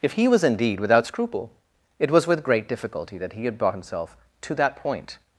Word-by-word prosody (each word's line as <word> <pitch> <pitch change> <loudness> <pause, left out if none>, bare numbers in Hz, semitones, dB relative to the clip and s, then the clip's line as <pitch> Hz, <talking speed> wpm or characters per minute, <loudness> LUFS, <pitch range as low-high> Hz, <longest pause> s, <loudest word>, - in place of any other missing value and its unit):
If 145 - 0
he 230 +3 +3
was 235 -7 +5
indeed 115 -7 +2
without 115 +3 +5
scruple, 235 0 -5 0.5
it 150 - +1
was 165 +1 +6
with 170 -2 +1
great 110 -1 +1
difficulty - - -7
that 90 - -8
he 110 - -11
had 120 -3 -4
brought 95 - +1
himself 85 -3 -9 0.3
to - - -6
that - - +1
point. - - -7
120 Hz, 210 wpm, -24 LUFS, 105-170 Hz, 0.5 s, was